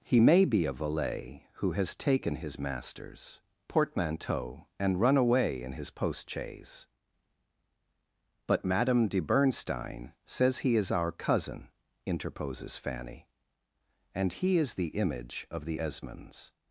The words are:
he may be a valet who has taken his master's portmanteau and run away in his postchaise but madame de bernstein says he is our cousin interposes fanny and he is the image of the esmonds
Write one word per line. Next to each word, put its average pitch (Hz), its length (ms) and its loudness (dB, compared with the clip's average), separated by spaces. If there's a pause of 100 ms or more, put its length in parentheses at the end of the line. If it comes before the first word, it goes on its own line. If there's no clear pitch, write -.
he - 160 4
may 156 280 8
be 107 200 2
a 69 80 0
valet 67 800 -4
who 90 180 0
has 92 220 -2
taken 127 420 0
his 73 200 -6
master's 60 840 -8 (260)
portmanteau 80 1000 0 (120)
and 95 200 2
run 127 160 4
away 120 460 2
in 65 120 -6
his 73 180 -6
postchaise 55 960 -6 (1600)
but 101 180 2
madame 113 440 4
de 98 100 2
bernstein 71 960 0 (120)
says 127 340 2
he 120 180 2
is 101 140 2
our 85 200 2
cousin 82 580 -2 (360)
interposes 71 720 -4
fanny 62 520 -8 (840)
and 92 180 2
he 185 240 2
is 147 180 0
the 87 220 -2
image 67 540 -2
of 76 140 -6
the 78 160 -2
esmonds 60 760 -6 (180)